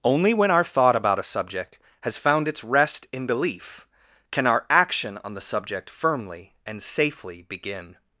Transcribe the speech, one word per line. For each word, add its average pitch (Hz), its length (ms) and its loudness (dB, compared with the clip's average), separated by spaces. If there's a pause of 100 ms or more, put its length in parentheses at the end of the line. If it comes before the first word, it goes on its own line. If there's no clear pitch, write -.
Only 165 300 4
when 208 160 2
our 175 140 4
thought 127 320 4
about 104 240 2
a 95 40 -6
subject 92 540 -6 (240)
has 113 160 -4
found 151 300 2
its 151 160 -8
rest 139 480 2
in 131 160 -6
belief 123 580 -4 (460)
can 131 160 0
our 117 200 2
action 143 560 2
on 104 100 -10
the 98 80 -10
subject 104 480 -6
firmly 104 680 -6 (100)
and 107 160 -12
safely 98 640 -4
begin. 90 540 -10 (220)